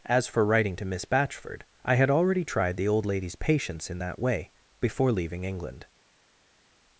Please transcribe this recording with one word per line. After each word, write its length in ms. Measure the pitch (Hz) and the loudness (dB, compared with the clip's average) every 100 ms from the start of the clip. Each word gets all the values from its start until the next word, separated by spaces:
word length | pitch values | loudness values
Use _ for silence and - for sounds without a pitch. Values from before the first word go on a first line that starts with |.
As 200 | - 123 | 2 2
for 180 | - 117 | 2 2
writing 320 | 104 113 104 90 | 4 4 2 -4
to 80 | |
Miss 200 | 95 92 | -6 -6
Batchford, 560 | - 131 139 - - - - _ | 0 0 0 -6 -14 -16 -18 _
I 100 | - | 0
had 140 | 127 135 | 4 4
already 340 | 143 185 185 | 4 2 0
tried 340 | 170 - 90 90 | -2 0 0 0
the 100 | 101 | 2
old 180 | 107 | 2
lady's 300 | 101 98 90 | 0 -2 -4
patience 560 | - - 156 - 82 - | -4 0 0 0 -10 -8
in 100 | 90 | -6
that 200 | 90 - | -6 -2
way, 320 | 127 95 - _ _ _ | -2 -2 -4 _ _ _
before 320 | 113 - 131 | -2 2 2
leaving 320 | 101 82 87 | 2 -2 -4
England. 440 | 92 95 76 65 - _ _ _ _ _ _ _ _ _ _ | -6 -6 -8 -10 -20 _ _ _ _ _ _ _ _ _ _